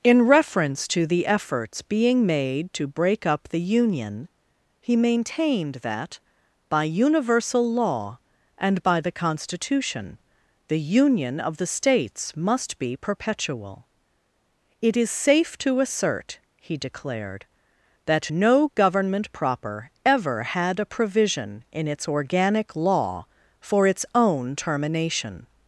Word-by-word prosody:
In 245 0 +8
reference 205 - +4
to 170 -3 +1
the 175 +2 0
efforts 125 - -2
being 240 +3 +3
made 150 +1 -1
to 150 - -3
break 175 +8 0
up 150 -1 -1
the 165 - -2
Union, 175 - -1 0.5
he 240 - 0
maintained 235 - 0
that, 110 -2 -6 0.5
by 155 0 +2
universal 240 - +2
law 140 - -2 0.4
and 195 -1 0
by 175 -2 +3
the 175 +1 -3
Constitution, 180 - -3 0.5
the 155 +1 0
union 190 - +2
of 160 -1 -5
the 180 - -3
States 255 -1 0
must 215 +11 -2
be 125 -1 -5
perpetual. 150 - -5 1.0
"It 230 0 +2
is 235 -3 +2
safe 300 +4 +3
to 265 -1 +1
assert," 270 - -3 0.2
he 160 -4 -8
declared, 110 -7 -9 0.6
"that 155 0 +1
no 240 - +5
government 195 +1 +2
proper 115 0 -5
ever 140 - +2
had 180 +6 -1
a 210 - -1
provision 195 - -1
in 155 0 -4
its 145 +2 -5
organic 180 +8 0
law 155 - 0 0.3
for 200 -1 +2
its 190 -1 +2
own 150 - +2
termination." 150 - -3
180 Hz, 125 wpm, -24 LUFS, 145-230 Hz, 1.0 s, In